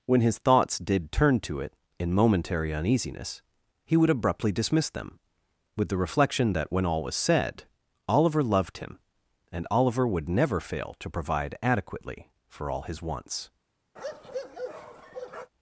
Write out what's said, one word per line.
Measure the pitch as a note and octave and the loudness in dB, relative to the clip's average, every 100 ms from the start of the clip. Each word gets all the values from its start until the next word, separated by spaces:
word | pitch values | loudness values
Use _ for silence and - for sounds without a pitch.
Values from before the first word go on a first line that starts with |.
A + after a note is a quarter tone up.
| - | 4
When | B2+ | 4
his | A#2 - | 4 2
thoughts | - B2+ - - | 4 4 4 -4
did | F2+ G2 D#2 | 0 0 0
turn | - D3 B2 | 2 4 4
to | - C#2+ | 0 -6
it | C2+ _ _ _ | -6 _ _ _
in | F2 | 0
momentary | F#2 A2+ F#2+ E2 E2+ D#2 | 4 6 4 2 -4 -2
uneasiness, | D2+ F2 B2+ - - - - _ _ _ _ | -2 0 0 -2 -10 -12 -14 _ _ _ _
he | _ E3 | _ 2
would | D#3+ | 4
abruptly | C#3 G2+ - A2 | 2 0 0 0
dismiss | F#2+ A2+ D#3 - | 0 0 0 0
them | - G1+ - _ _ _ _ _ - | -8 -12 -16 _ _ _ _ _ -4
with | F#2+ | -2
the | F#2 | 0
reflection | F2+ - C#3+ - A#2 | 0 2 2 2 0
that | E2 D2 | 0 0
when | F2+ | 0
all | F2+ D#2+ | 0 -2
was | C2+ | -4
said | - - D#3+ B1+ - - _ _ _ - | -4 0 0 0 -8 -20 _ _ _ 0
Oliver | A#2 E3 D3+ | 2 2 2
loved | B2+ G2 F#2 - | 2 2 0 -8
him, | - - _ _ _ _ _ | -14 -14 _ _ _ _ _
and | F2 E2+ | -10 -2
Oliver | A2+ B2+ A#2 B2 | 2 2 2 0
would | F2+ D2+ | 0 0
never | F#2 D3 F2+ | 0 2 0
fail | - D#2 - - | -4 -8 -8 -10
to | - | -8
provide | F2 D#2+ D2 C#2+ - | -6 -2 -2 -2 -4
adequately | B2 A#2 - - - A1+ - _ _ | 0 -2 -2 -12 -10 -14 -16 _ _
for | - D2 | -10 -6
all | C2+ | -6
his | D2 D#2+ | -6 -8
wants. | E2 C2 - - - _ _ _ _ - C#5+ - - B4+ A#4+ D#4 B4+ - B4+ A#4+ - - B4 - C5 _ | -6 -8 -8 -12 -12 _ _ _ _ -14 -12 -12 -12 -12 -10 -12 -12 -12 -18 -20 -18 -14 -14 -14 -18 _